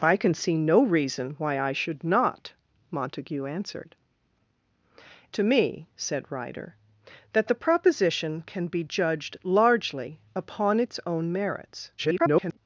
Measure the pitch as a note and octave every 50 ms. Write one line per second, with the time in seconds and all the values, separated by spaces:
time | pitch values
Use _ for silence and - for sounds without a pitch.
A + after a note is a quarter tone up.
0 | D#3 D#3+ F#3 - - F#3 D#3+ - - F#3 E3 D#3+ D#3 D#3 D#3+ A3 C#4+ A3 F3 D#3+
1 | C#3+ C3 - - B2+ C3 D3 C3+ D#3 D3+ C#3+ C3+ C3+ C3+ C#3 - - E3+ D#3+ C3+
2 | - E3 F#3 A3+ B3+ D#3+ - - _ - _ _ _ _ _ _ _ _ - D3
3 | B2+ C#3+ - - C3+ - D#3 C#3 C3+ C#3 D3+ F3+ G#3 - - - - D#3+ _ _
4 | _ _ _ _ _ _ _ _ _ _ _ _ _ _ _ _ _ _ _ -
5 | - - - - _ _ - - G3+ G#3+ C4+ C4 F#3 B2 - - D#3+ _ _ -
6 | - - D3+ C3+ - _ C#3 C3 A#2+ C3 - - - E3+ - _ _ _ _ _
7 | _ - - - _ _ - A3 A3 - A#3+ - - D#4+ E4 E4+ - F#4 D4+ -
8 | F#3+ E3 - - - D#3 D#3 D3+ D#3 - - G3 F3 E3 - E3+ E3 D3+ - -
9 | F3+ D#3+ D#3+ D#3 D3 - - - - F#3 F#3 G#3 A3+ A#3+ A#3+ A3 - - - C3+
10 | A#2+ C#3+ D#3 - _ _ _ F#3+ F3+ - - - G#3 G3+ G#3 A3+ A#3+ - - -
11 | - F3 E3+ E3 E3 E3+ F3 F#3+ G3+ F#3+ C#3+ - - _ - - - - _ -
12 | - D3+ E3+ F3+ E4+ D4 - F#3 - E3+ - _ _